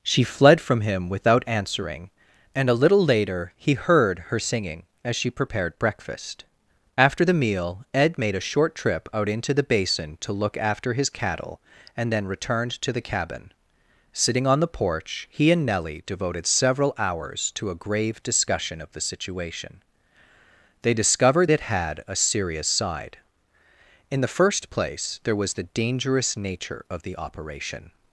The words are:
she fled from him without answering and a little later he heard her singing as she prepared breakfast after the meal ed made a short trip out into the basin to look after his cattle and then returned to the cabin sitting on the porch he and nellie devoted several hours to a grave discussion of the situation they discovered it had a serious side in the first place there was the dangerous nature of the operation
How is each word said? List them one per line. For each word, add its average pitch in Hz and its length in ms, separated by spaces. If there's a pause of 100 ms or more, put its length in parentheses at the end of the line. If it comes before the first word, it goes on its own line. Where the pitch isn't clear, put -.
she - 200
fled 139 360
from 120 220
him 95 280
without 113 360
answering 95 640 (440)
and 135 140
a 123 60
little 175 300
later 101 540
he 147 160
heard 120 460 (100)
her 117 100
singing 90 460 (180)
as 120 120
she - 140
prepared 98 480
breakfast - 680 (520)
after 139 280
the 180 100
meal 98 500 (100)
ed 147 240
made 107 160
a 95 60
short 156 340
trip 90 380
out 104 160
into 110 260
the 131 100
basin 90 580
to - 100
look 104 240
after 110 380
his 135 160
cattle 82 500 (380)
and 117 120
then 107 160
returned 117 540
to 127 140
the 120 80
cabin 90 500 (600)
sitting 123 340
on 135 140
the 165 80
porch - 640
he 151 220
and 170 140
nellie 85 400
devoted 87 400
several 131 500
hours 90 560
to 104 180
a 87 60
grave 110 460
discussion - 580
of 76 140
the - 80
situation 90 800 (1000)
they 117 120
discovered 135 560
it 151 100
had 85 460
a 95 80
serious 85 540
side - 480 (960)
in 135 100
the 123 80
first - 400
place - 560
there 110 120
was 98 180
the 90 140
dangerous 127 680
nature 98 540
of 90 140
the 95 120
operation 76 720 (220)